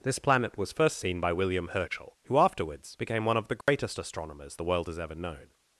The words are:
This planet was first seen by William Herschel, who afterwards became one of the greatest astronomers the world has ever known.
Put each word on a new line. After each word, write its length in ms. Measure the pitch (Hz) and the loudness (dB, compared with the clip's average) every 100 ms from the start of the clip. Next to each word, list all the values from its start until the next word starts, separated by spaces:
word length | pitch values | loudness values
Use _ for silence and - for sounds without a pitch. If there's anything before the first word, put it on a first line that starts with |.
This 140 | 131 - | -2 0
planet 400 | - 131 113 - | 4 4 4 -2
was 140 | 95 | -4
first 260 | - 156 - | 2 2 2
seen 220 | 95 90 | -2 0
by 120 | 87 | 2
William 380 | 85 95 90 87 | 2 2 0 0
Herschel, 440 | 98 82 - - _ | -2 -2 -6 -12 _
who 140 | - 131 | 0 4
afterwards 560 | 180 - 82 71 - | 4 2 -6 -6 -14
became 320 | - 107 113 | -10 -4 0
one 100 | 110 | 2
of 140 | 113 104 | 2 0
the 60 | |
greatest 440 | 120 - 143 113 - | -2 0 0 -2 -6
astronomers 560 | - - 78 73 71 | -8 -8 -10 -10 -16
the 100 | - | -6
world 260 | 85 90 85 | 0 0 0
has 120 | 82 | -6
ever 160 | 82 80 | -8 -8
known. 320 | 87 73 - _ _ | -8 -10 -16 _ _